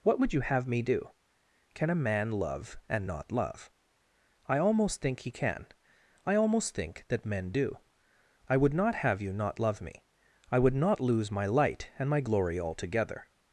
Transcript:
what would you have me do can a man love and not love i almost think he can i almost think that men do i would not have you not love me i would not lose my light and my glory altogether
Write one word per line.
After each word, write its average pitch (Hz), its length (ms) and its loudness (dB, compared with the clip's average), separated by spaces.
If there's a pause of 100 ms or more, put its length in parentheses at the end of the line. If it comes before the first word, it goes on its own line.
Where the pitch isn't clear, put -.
what 226 160 4
would 262 140 2
you 143 80 2
have 127 260 0
me 120 140 0
do 107 300 -2 (640)
can 156 160 0
a 170 120 0
man 107 280 0
love 85 480 -4 (100)
and 101 180 -2
not 82 280 -8
love 107 360 -4 (800)
i 135 100 0
almost 208 440 2
think 131 200 -2
he 120 120 -8
can - 340 -4 (580)
i 196 120 2
almost 220 360 2
think - 360 -6
that 117 160 -2
men 95 260 -2
do 131 280 -2 (720)
i 131 80 4
would 139 160 4
not 202 220 2
have 107 260 0
you 98 120 -4
not 104 260 -2
love 110 220 0
me - 240 -14 (480)
i 127 80 4
would 127 140 6
not 170 260 2
lose 110 320 2
my 101 140 0
light 120 520 0
and 135 100 -2
my 147 120 2
glory 95 400 2
altogether 87 680 -4 (240)